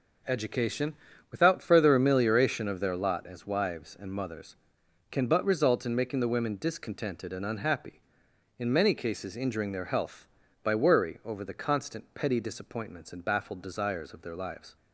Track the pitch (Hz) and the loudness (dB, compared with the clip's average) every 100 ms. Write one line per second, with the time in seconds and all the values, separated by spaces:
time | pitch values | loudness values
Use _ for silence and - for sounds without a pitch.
0 | _ _ - 127 107 - 117 - 151 151 | _ _ -4 -4 -2 -2 -2 0 -4 -4
1 | - - _ - 175 185 - 170 151 131 | -20 -20 _ 6 6 6 6 8 8 6
2 | 135 135 113 113 131 - 107 92 95 90 | 6 6 6 4 4 0 -4 -2 -2 0
3 | 98 87 90 90 - 101 98 85 80 - | -2 -2 -6 -14 -4 -2 -2 -4 -12 -14
4 | 98 98 92 78 - - _ _ _ _ | -8 -6 -6 -10 -16 -20 _ _ _ _
5 | _ 143 120 170 190 170 143 123 123 120 | _ -4 0 0 2 2 2 2 0 -2
6 | 127 135 120 120 113 101 165 - - 95 | -2 -2 0 0 -2 -2 -4 -4 -10 -6
7 | 107 85 90 92 101 110 151 143 - _ | -8 -6 -8 -6 -6 -4 -2 -4 -6 _
8 | _ _ _ _ _ _ 120 143 208 143 | _ _ _ _ _ _ 0 2 2 0
9 | 117 101 98 104 131 107 101 95 90 123 | -4 -4 -8 -4 -4 -2 -2 -4 -2 -2
10 | 85 - _ _ _ _ 110 107 151 147 | -4 -10 _ _ _ _ -2 2 4 4
11 | 85 - 113 101 98 - - 143 - 113 | 2 -6 -10 -8 -8 -6 -2 -2 -2 -14
12 | - - 143 123 107 - - 117 104 87 | -14 -4 0 0 -2 -10 -10 -10 -10 -14
13 | 82 90 95 104 - 95 87 90 101 90 | -14 -8 -2 -2 -4 -10 -8 -4 -4 -4
14 | 76 80 85 85 92 80 - _ _ | -8 -12 -12 -8 -8 -10 -18 _ _